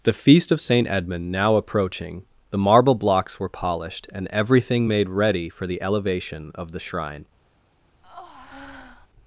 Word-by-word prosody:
The 115 - +2
feast 155 - +5
of 165 - +3
Saint 120 -6 +2
Edmund 90 -2 -5
now 105 +3 +2
approaching, 95 -4 -4 0.3
the 100 - -6
marble 120 +7 +6
blocks 100 -3 -1
were - - -7
polished, 85 -2 -7
and 95 -1 -9
everything 120 +2 +1
made 105 -3 0
ready 95 -3 -1
for 95 +1 -10
the 90 -1 -7
elevation 95 -6 -4
of 85 -2 -12
the 90 - -10
shrine. 75 -4 -9
95 Hz, 145 wpm, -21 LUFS, 90-110 Hz, 0.3 s, marble